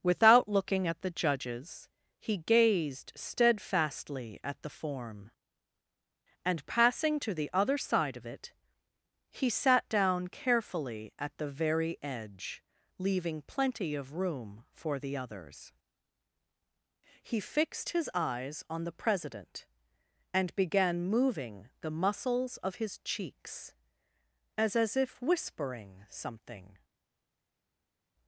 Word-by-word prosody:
Without 220 Hz, +6 st, +9 dB
looking 195 Hz, -2 st, +2 dB
at 165 Hz, -1 st, -2 dB
the 185 Hz, -1 st, -2 dB
judges 140 Hz, -4 st, -2 dB, 0.3 s
he 215 Hz, -2 st, -1 dB
gazed 185 Hz, -, +4 dB
steadfastly 155 Hz, -, +1 dB
at 140 Hz, -, -6 dB
the 150 Hz, -, -7 dB
form, 120 Hz, -9 st, -8 dB, 1.1 s
and 175 Hz, -5 st, 0 dB
passing 250 Hz, +6 st, +4 dB
to 220 Hz, -7 st, -2 dB
the 150 Hz, -3 st, -3 dB
other 205 Hz, +10 st, +3 dB
side -, -, +1 dB
of -, -, -11 dB
it, -, -, -11 dB, 0.8 s
he 260 Hz, -, 0 dB
sat 255 Hz, +2 st, +4 dB
down 185 Hz, -4 st, +2 dB
carefully 170 Hz, -, -1 dB
at 145 Hz, -, -5 dB
the 150 Hz, -, -2 dB
very 160 Hz, +3 st, 0 dB
edge, 110 Hz, -9 st, -7 dB, 0.3 s
leaving 180 Hz, -5 st, -1 dB
plenty 245 Hz, -, -1 dB
of 140 Hz, +1 st, -7 dB
room 125 Hz, -, -4 dB
for 150 Hz, -4 st, -3 dB
the 140 Hz, +1 st, -5 dB
others. 100 Hz, -, -10 dB, 1.5 s
He 230 Hz, -, -2 dB
fixed 300 Hz, +10 st, -1 dB
his 340 Hz, -2 st, -1 dB
eyes 145 Hz, -4 st, -2 dB
on 165 Hz, +1 st, -4 dB
the 170 Hz, 0 st, -5 dB
president, 150 Hz, -, -3 dB, 0.7 s
and 185 Hz, -1 st, +2 dB
began 180 Hz, -2 st, +2 dB
moving 150 Hz, -, 0 dB
the 155 Hz, -, -3 dB
muscles 245 Hz, +9 st, 0 dB
of 190 Hz, -1 st, -4 dB
his 220 Hz, -3 st, -4 dB
cheeks, -, -, -7 dB, 0.8 s
as 220 Hz, -1 st, +2 dB
as 230 Hz, +1 st, +2 dB
if 265 Hz, -1 st, 0 dB
whispering 125 Hz, -, -2 dB
something. 100 Hz, -3 st, -11 dB
170 Hz, 115 wpm, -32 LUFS, 135-215 Hz, 1.5 s, Without